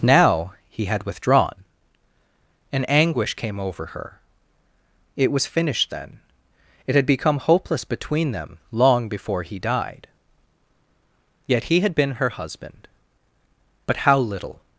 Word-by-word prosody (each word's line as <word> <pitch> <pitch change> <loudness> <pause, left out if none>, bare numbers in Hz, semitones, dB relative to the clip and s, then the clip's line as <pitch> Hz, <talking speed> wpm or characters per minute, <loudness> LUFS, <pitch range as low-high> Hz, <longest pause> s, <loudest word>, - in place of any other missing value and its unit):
Now 85 +4 +5
he - - -6
had - - -2
withdrawn. 95 - +1 1.1
An 135 -2 -1
anguish 155 +4 +3
came 105 -3 -6
over 95 -3 -6
her. - - -12 1.0
It 135 - +2
was 140 -2 +1
finished 165 -7 0
then: - - -11 0.7
it 130 - 0
had 140 -2 +5
become 145 +2 +2
hopeless 160 -2 +1
between 150 +2 -2
them 100 - -9
long 120 -1 +4
before 100 -3 -4
he 90 +4 -10
died. - - -4 1.4
Yet 125 -3 +1
he 170 +2 +3
had 205 -2 0
been 140 -2 +2
her 125 0 -1
husband. 100 - -12 1.0
But - - 0
how 140 -1 +5
little! 105 -8 -5
130 Hz, 130 wpm, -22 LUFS, 105-150 Hz, 1.4 s, Now